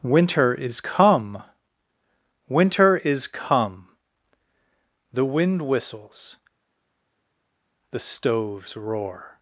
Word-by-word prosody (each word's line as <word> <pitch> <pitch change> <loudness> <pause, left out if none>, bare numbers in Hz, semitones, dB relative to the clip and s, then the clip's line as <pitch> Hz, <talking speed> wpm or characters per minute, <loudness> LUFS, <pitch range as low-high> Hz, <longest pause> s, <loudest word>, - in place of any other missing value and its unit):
Winter 150 -1 +4
is 125 -1 -4
come! 135 - +3 1.0
Winter 190 +5 +5
is 145 -6 -1
come! 95 -6 -2 1.2
The 130 +2 0
wind 170 +6 0
whistles, 110 -6 -5 1.6
the - - -6
stoves 105 -4 -3
roar. 105 -4 -8
130 Hz, 75 wpm, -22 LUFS, 105-170 Hz, 1.6 s, Winter